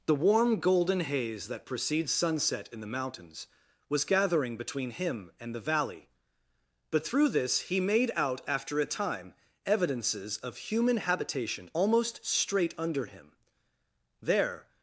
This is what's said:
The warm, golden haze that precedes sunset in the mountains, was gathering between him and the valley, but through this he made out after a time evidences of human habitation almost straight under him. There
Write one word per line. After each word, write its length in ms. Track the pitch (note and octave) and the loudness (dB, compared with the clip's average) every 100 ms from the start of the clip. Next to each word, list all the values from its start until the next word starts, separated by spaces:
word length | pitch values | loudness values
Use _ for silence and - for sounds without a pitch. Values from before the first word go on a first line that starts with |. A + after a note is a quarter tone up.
| - | 2
The 80 | |
warm, 440 | C#3+ E3+ A3 A#3+ G#3 | 4 6 6 4 4
golden 420 | F#3 F#3 F3 F#3+ | 4 4 4 0
haze 460 | D3 C#3 A2+ A2 F#2+ | 0 0 -2 -6 -6
that 180 | A#2 | -8
precedes 460 | - B2 - D#3 C#3+ | -4 -4 0 -2 0
sunset 580 | - E3 D#3 - A2+ G2+ | 0 0 0 0 -2 -6
in 100 | A2+ | -10
the 60 | G#2+ | -6
mountains, 600 | B2+ C3 - F2 D#2+ - _ _ _ _ | -4 -6 -8 -16 -16 -16 _ _ _ _
was 180 | D3 | -2
gathering 520 | - F#3+ G3 E3 B2 A#2 | 4 2 4 2 2 -4
between 340 | A#2+ C#3 B2+ | -4 -4 -4
him 400 | A2+ F3+ A#2 F2+ _ | -4 -4 -4 -8 _
and 140 | A#2+ | -8
the 60 | A#2 | -6
valley, 500 | B2+ D#3 B2 E2+ _ _ _ _ _ _ _ _ _ | -2 0 -2 -6 _ _ _ _ _ _ _ _ _
but 140 | D#3 | 0
through 240 | - C4+ D4 | 2 4 4
this 320 | D3+ B2+ - | 4 2 -2
he 180 | - F#3+ | 0 0
made 320 | F#3 A3 B3 | 2 2 2
out 260 | E3+ C#3+ C3 - | 2 0 -2 -2
after 320 | C#3 - D3 | -4 0 0
a 60 | |
time 480 | D3 - G3 G#2 F2+ - _ _ | 0 0 -2 -2 -8 -18 _ _
evidences 720 | - G3+ E3+ B2+ G#2+ G#2 G#2 - | 0 2 2 0 -2 -4 -6 -6
of 200 | B2 - | -8 -10
human 400 | - A3 A#3+ A#3 | -4 0 2 0
habitation 720 | F3+ F3+ C#3+ C3+ A2 - F2+ | 0 -2 -2 -4 -4 -6 -6
almost 520 | D#3+ G3+ A#3 A#3 - | 0 4 4 2 -6
straight 500 | - - - G3 E3+ - | -4 -2 0 0 -2 -2
under 300 | E3 C#3+ A2+ | -2 -2 -4
him. 260 | F#2+ D2+ _ _ _ _ _ _ _ _ _ | -10 -20 _ _ _ _ _ _ _ _ _
There 460 | A2+ G#3 B2+ E2+ - _ | 0 2 2 -4 -14 _